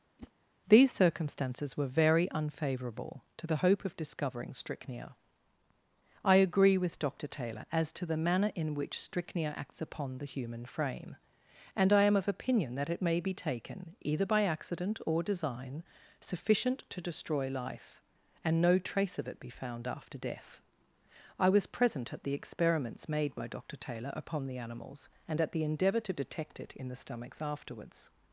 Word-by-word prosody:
These 245 +4 +11
circumstances 145 -6 +1
were 145 - +1
very 160 +6 +5
unfavourable 135 -5 -4
to 165 - -7
the 160 -2 +1
hope 185 +5 +4
of 195 -3 -5
discovering 140 -5 -4
strychnia. - - -7 1.1
I 190 0 +8
agree 195 0 +7
with 180 -2 -2
Doctor 145 0 -3
Taylor 115 -6 -7
as 160 -1 +1
to 180 - -3
the 165 -2 -1
manner 180 +6 +3
in 155 -4 -2
which 145 -1 -2
strychnia 170 -3 -3
acts 145 - -8
upon 140 -4 -6
the 145 - -6
human 120 -4 -7
frame, 65 - -5 0.6
and 190 +1 +4
I 205 0 +8
am 205 0 +6
of 200 0 +2
opinion 200 - 0
that 140 +3 -2
it 170 +3 -2
may 170 -1 +2
be 190 +2 -2
taken, 175 - -6
either 155 +6 0
by 215 +1 +4
accident 180 +4 -2
or 160 +1 +2
design, 155 - -3 0.4
sufficient 215 +8 +1
to 180 - -6
destroy 155 -5 -2
life, 130 -2 -7 0.4
and 165 +1 +2
no 180 +2 +6
trace 195 +1 -1
of - - -4
it - - -9
be - - -10
found 120 -1 -8
after 125 - -7
death. - - -8 0.8
I 185 - +5
was 200 -1 +5
present 155 - 0
at - - -10
the 140 - -2
experiments 155 -4 -1
made 150 -3 -1
by 115 0 -5
Doctor 130 - -10
Taylor 125 0 -6
upon 150 -4 -4
the 125 -1 -6
animals, 120 +4 -9 0.2
and 160 0 0
at 160 - 0
the 160 -1 0
endeavour 190 +9 +2
to 195 -4 -4
detect 155 +2 -6
it - - -11
in 130 - -7
the 125 - -7
stomachs 120 +1 -9
afterwards. 150 -1 -7
155 Hz, 170 wpm, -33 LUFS, 135-180 Hz, 1.1 s, These